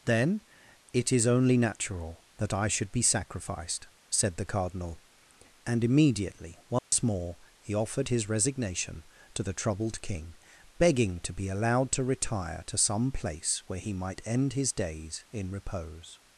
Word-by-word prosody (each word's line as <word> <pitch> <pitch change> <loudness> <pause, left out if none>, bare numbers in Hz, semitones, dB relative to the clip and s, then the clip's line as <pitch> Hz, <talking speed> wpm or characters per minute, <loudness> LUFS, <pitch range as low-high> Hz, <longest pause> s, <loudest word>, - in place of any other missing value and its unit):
Then 125 - +3 0.5
it 125 -1 +2
is 125 -2 +5
only 125 +1 +6
natural 95 -7 -2
that 105 - -3
I 110 +3 +1
should 95 -1 0
be 120 +1 -1
sacrificed," - - +1 0.2
said 95 -7 +3
the - - -6
Cardinal; 90 -3 -4 0.6
and 120 0 0
immediately, 120 - +3
once 125 +1 +3
more, 90 -7 -2 0.2
he 105 - -6
offered 115 +5 -1
his 115 -4 0
resignation 110 -4 0 0.3
to - - -2
the 95 - -5
troubled 110 +2 -2
King, 85 -5 -9 0.4
begging 125 - +4
to 90 - -6
be 95 +1 -6
allowed 115 +6 +2
to 135 - +2
retire 110 -9 -2
to - - -7
some 120 +6 +4
place 90 - -2
where 95 -3 -7
he 105 +4 -6
might 95 0 -7
end 130 +5 +1
his 135 -3 +1
days 80 -5 -6
in 100 -5 -7
repose. 85 -5 -10
105 Hz, 155 wpm, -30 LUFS, 90-125 Hz, 0.6 s, only